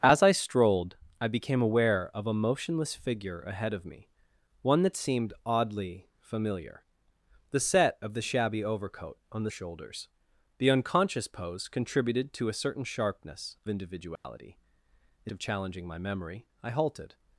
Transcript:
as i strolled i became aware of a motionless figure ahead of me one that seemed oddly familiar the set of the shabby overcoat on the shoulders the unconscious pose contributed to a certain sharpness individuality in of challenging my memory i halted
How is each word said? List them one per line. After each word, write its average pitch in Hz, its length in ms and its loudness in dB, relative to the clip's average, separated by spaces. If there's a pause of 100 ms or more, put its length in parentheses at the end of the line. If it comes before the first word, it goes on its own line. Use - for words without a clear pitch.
as 147 200 8
i 196 80 10
strolled 104 640 4 (280)
i 117 40 0
became 120 340 0
aware 110 540 4
of 104 100 -4
a 110 80 0
motionless 135 640 0
figure 95 460 -6
ahead 101 300 -4
of 90 140 -6
me - 220 -14 (560)
one 147 180 6
that 185 160 2
seemed 120 360 0 (120)
oddly 104 640 0 (120)
familiar 101 640 -4 (680)
the 139 80 2
set 175 420 4
of 107 140 -8
the 117 60 -2
shabby 110 420 0
overcoat 101 560 -6 (120)
on 110 120 -4
the 107 80 -2
shoulders 85 580 -10 (520)
the 131 120 4
unconscious 135 560 2
pose 87 400 -10
contributed 123 680 -2
to 120 120 -4
a 107 60 -2
certain 139 320 -6
sharpness - 720 -6 (120)
individuality 87 920 -10 (680)
in 117 80 -10
of 107 100 -10
challenging 95 460 -6
my 85 120 -10
memory 92 500 -8 (160)
i 117 60 -8
halted 139 460 -6 (240)